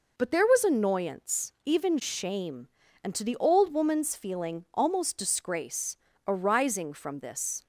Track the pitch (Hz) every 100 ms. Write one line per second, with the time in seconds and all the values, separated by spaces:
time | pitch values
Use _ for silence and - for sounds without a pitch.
0 | _ - 247 330 440 508 415 247 202 190
1 | 170 131 - - - _ - 330 370 302
2 | - - 180 196 175 127 127 _ _ _
3 | 196 - 214 240 294 370 381 294 311 311
4 | 294 - 196 180 165 165 - - 294 381
5 | 330 - 196 - - 170 123 - - -
6 | _ _ - 190 190 226 277 190 156 147
7 | 151 143 127 110 - -